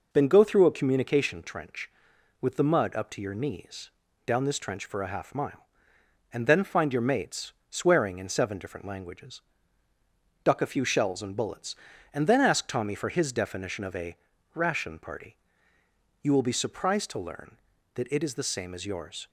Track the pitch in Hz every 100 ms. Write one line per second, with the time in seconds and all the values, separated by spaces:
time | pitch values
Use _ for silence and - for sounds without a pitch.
0 | _ 143 139 196 214 208 170 147 135 131
1 | 120 147 135 87 - - 78 - - _
2 | _ _ _ _ 131 - 143 165 107 110
3 | 107 - 98 101 143 87 - - - _
4 | _ _ - 120 139 139 - 98 - 101
5 | 95 98 - 131 127 - _ _ _ _
6 | _ _ _ 120 120 160 196 180 151 123
7 | 120 123 82 - - _ _ - 180 170
8 | 104 90 92 - 117 98 - - 98 98
9 | 90 92 131 - _ _ _ _ _ _
10 | _ _ _ _ - 139 135 143 127 -
11 | 104 92 101 98 107 - - - - -
12 | - 143 151 254 254 156 - 131 104 98
13 | 107 180 147 117 101 98 92 - 98 92
14 | 85 - _ _ _ 156 170 151 - 78
15 | - 76 - _ _ _ _ _ _ _
16 | _ _ 147 139 123 117 - - 185 208
17 | - - 85 - - - _ _ _ -
18 | 127 147 151 135 131 - 90 90 95 90
19 | 76 - -